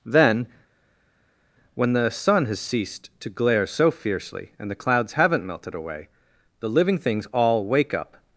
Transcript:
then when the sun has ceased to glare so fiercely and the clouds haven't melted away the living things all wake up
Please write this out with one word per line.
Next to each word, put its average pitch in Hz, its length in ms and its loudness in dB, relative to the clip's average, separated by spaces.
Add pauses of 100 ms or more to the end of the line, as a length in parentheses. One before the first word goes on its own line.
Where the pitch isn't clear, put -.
then 120 420 4 (1300)
when 123 180 0
the 120 180 2
sun 190 360 2
has 107 140 -4
ceased - 500 -6 (100)
to 110 100 -10
glare 113 360 2
so 156 240 2
fiercely 95 680 -6
and 101 120 -8
the 101 40 -6
clouds 120 400 -2
haven't 160 320 0
melted 90 280 -10
away 80 340 -10 (520)
the 113 80 -6
living 175 300 2
things 107 340 -2
all 117 340 2
wake 139 280 0
up - 220 -8 (200)